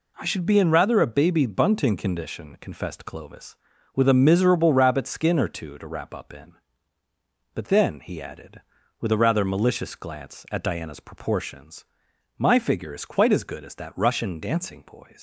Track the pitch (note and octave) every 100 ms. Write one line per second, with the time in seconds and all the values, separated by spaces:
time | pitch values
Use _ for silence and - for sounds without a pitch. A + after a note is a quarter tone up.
0 | _ - F3 F#3+ F3 G#3 F3 D#3+ G#3 A3+
1 | C#3 B2 E3 E3 B2 F#2+ D#3+ A3 B2+ F#2+
2 | G2 E2+ D#2 - D2+ C#2+ - - F2 -
3 | - D#2+ D2 - - - _ _ _ -
4 | C3 B2+ C#3 E3+ F#3 F3 E3 C3 C3 B2+
5 | B2 - D#3 F3 F2+ - D2+ C#2+ D#2+ D#2
6 | D2 C#2+ - D2 D2 _ _ _ _ _
7 | _ _ _ _ _ - G#2+ G3+ D3 D2
8 | - E2+ C#2+ C2+ B1+ - _ _ _ _
9 | A2+ A2 A2+ G#2+ G2 F#2+ A#2+ - F#2+ -
10 | E2+ D2+ C#2+ - - G2+ G2 E2+ D#2+ D2
11 | - - - G2+ - C#2 D2+ - _ _
12 | _ _ _ _ C#3 A#3+ - F#2+ D#2 C#2+
13 | - - A#3 E3 - D#2 C#2+ - D#2+ F2+
14 | A2 - G#2 E2 G2 E3+ - - - -
15 | - -